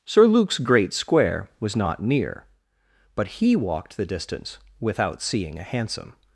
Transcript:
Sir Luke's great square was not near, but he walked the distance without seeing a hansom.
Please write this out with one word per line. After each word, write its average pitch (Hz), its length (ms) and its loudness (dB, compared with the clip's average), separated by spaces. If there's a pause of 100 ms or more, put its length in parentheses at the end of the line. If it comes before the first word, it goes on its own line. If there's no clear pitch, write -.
Sir 214 220 6
Luke's 220 300 4
great 117 360 2
square 101 560 0 (100)
was 104 160 -4
not 95 260 0
near, 113 440 -2 (680)
but 104 120 -2
he 240 280 2
walked 90 420 -4
the 101 80 -2
distance - 520 -8 (220)
without 104 420 -2
seeing 80 380 -4
a - 40 -12
hansom. - 520 -6 (200)